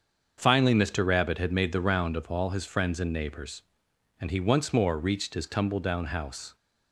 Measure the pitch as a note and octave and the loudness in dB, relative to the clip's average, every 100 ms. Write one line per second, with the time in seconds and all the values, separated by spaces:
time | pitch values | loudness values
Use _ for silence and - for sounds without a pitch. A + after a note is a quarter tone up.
0 | _ _ _ - B2+ C3 C3 A2+ G2 - | _ _ _ 0 4 6 6 6 4 2
1 | F#2 F2+ E2+ E2 F2+ F#2 F#2 F2+ F#2 F#2 | 2 4 2 0 0 0 0 0 0 0
2 | E2+ D#2+ - F2 F#2 G2 - G#2 F2+ E2 | 0 -4 -4 -4 -2 -4 -4 -2 -2 -2
3 | F2 D#2+ D2+ D2+ C#2+ - _ _ _ _ | -4 -4 -6 -8 -14 -16 _ _ _ _
4 | _ _ E2 F#2+ F#2 C#3+ D3 B2+ F#2 D#2 | _ _ -6 -2 2 0 2 0 2 0
5 | F2+ G2+ - F2+ - A2 G2+ G2+ F#2 F2 | -2 -2 -4 -8 -4 -2 -2 -2 -2 -4
6 | D#2+ F2 C#2+ - - _ _ _ _ | -4 -6 -8 -12 -18 _ _ _ _